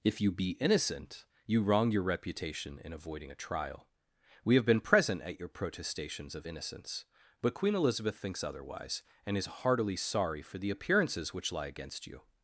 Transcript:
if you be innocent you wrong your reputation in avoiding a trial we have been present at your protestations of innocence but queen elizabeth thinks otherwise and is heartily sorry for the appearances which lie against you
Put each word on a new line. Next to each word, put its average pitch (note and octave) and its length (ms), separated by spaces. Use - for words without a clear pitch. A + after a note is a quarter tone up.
if G#2+ 160
you G#2 120
be F#2 280
innocent B2+ 640
you A2 160
wrong G#2 300
your G#2 100
reputation E2 840
in - 80
avoiding D2+ 380
a C#2 60
trial D2 520
we A#2 120
have B2 100
been A2+ 160
present A2 400
at E2+ 180
your - 80
protestations D2+ 880
of D2+ 140
innocence - 580
but A#2+ 120
queen G#3 220
elizabeth A2+ 400
thinks - 280
otherwise C#2 600
and G2+ 120
is F#2 80
heartily A2+ 520
sorry E2 440
for - 160
the G2 120
appearances B2 640
which - 180
lie D#2 160
against C#2 400
you A#1+ 140